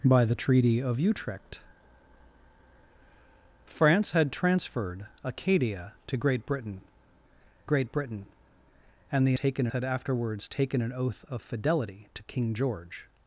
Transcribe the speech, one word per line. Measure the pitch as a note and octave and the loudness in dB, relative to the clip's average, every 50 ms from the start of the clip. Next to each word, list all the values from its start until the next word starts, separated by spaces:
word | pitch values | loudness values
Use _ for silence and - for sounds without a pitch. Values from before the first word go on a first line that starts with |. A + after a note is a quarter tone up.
| - | 6
By | C3 C3 B2+ A#2+ | 6 6 6 4
the | A2 A#2 | 2 0
Treaty | - - - B2+ B2+ A#2+ A#2+ A2+ A#2 | 0 2 4 4 6 6 4 4 2
of | C#3 B2+ A#2+ B2 | 0 -2 -2 0
Utrecht | D#3+ G#3 A3 - - - F#2+ - - - - - - - - _ _ - - - _ _ - - - - _ _ _ - _ _ _ _ - - _ _ _ - - - - - - - _ - _ - _ _ _ | 0 0 0 -2 -4 -8 -10 -10 -12 -16 -18 -18 -18 -20 -20 _ _ -20 -20 -20 _ _ -20 -20 -20 -20 _ _ _ -20 _ _ _ _ -20 -20 _ _ _ -20 -20 -20 -20 -20 -20 -20 _ -20 _ -20 _ _ _
France | - - - E3 D3+ E3 G#3 G#3 - | -20 0 4 4 6 6 4 2 2
had | - E3+ D#3 C#3 | 2 2 2 2
transferred | - - - F3+ F#3 F#3 - - - B2+ G#2 F2+ F2+ F#2 G2+ - - _ - | 0 0 2 2 2 2 0 -4 -6 -6 -4 -4 -6 -8 -12 -16 -16 _ -8
Acadia | C3 B2+ - - F#3+ F#3+ F3 C3 A2+ G2+ F2+ F2 G2 - - _ | -8 -8 -4 0 2 2 2 2 0 -2 -6 -10 -14 -16 -20 _
to | - C3+ | -6 -4
Great | A#2+ B2 C#3 C3 A#2+ - | 0 0 0 0 0 -2
Britain | - C#3+ C3+ A#2 A2 G2 F#2+ - - _ _ _ _ _ _ _ _ _ - _ - _ _ _ | -4 -4 -4 -4 -8 -10 -10 -14 -20 _ _ _ _ _ _ _ _ _ -20 _ -20 _ _ _
Great | - D3 C#3 C3 A#2+ - | -2 0 0 0 -2 -4
Britain, | D3 C#3+ B2 A2+ G2+ G2 - _ _ _ _ _ _ _ _ _ _ _ - _ _ _ _ | -6 -4 -4 -8 -10 -10 -14 _ _ _ _ _ _ _ _ _ _ _ -20 _ _ _ _
and | - C3+ C3 | 2 2 4
the | C3+ B2+ | 4 2
taken | B2+ - C#3 C3 - B2+ A2+ | 2 0 0 0 0 -2 -2
had | - B2 B2 | -2 -4 -4
afterwards | C3 B2+ B2+ - - C3 A#2+ A#2+ A2+ A2 G#2 - - | -2 -4 -4 -2 -2 -2 0 0 -2 -4 -6 -6 -8
taken | - - C#3 C3 - B2+ | -2 -2 -2 0 0 0
an | A#2 A#2 | 0 -2
oath | B2+ B2+ C3 B2+ G#2 - - - | -2 -2 -2 -2 -4 -6 -10 -10
of | C3 A#2 | -10 -10
fidelity | - - B2+ A2 G#2 D3+ E3+ D#3 A#2 G#2 F#2+ G2+ G#2+ _ _ | -6 -6 -8 -4 0 0 0 0 -2 -4 -8 -16 -20 _ _
to | - - | -16 -16
King | - - C3 A#2+ A2+ A2 | -6 -4 -2 -2 -2 0
George. | G#2 C3 C3 G#2+ E2+ E2+ F2 - - - _ _ _ _ | -2 -2 -2 -2 -6 -10 -14 -16 -18 -18 _ _ _ _